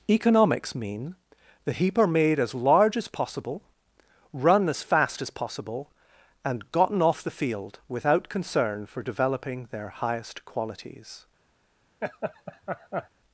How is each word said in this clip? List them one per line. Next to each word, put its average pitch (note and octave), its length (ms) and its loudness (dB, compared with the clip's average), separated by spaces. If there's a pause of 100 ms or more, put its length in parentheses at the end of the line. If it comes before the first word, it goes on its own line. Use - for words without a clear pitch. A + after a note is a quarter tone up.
Economics A3 640 4
mean A#2 400 -8 (500)
the C#3 80 -2
heap F#3 240 0
are A3+ 100 6
made D#3 320 2
as A#2+ 140 -2
large D#3 440 4
as A3+ 100 -4
possible, C3+ 540 -6 (720)
run F3 340 4
as D3 160 -2
fast - 380 2
as B2+ 80 -6
possible, A#2 600 -8 (540)
and A#2+ 280 -6
gotten F#3 300 2
off E3 220 2
the E3+ 60 -4
field G#2+ 580 -4
without D3 420 0
concern A2+ 560 -2
for A#2+ 180 -10
developing B2+ 680 -2
their G#2 180 -10
highest A#2 540 -6
qualities. - 840 -10 (2000)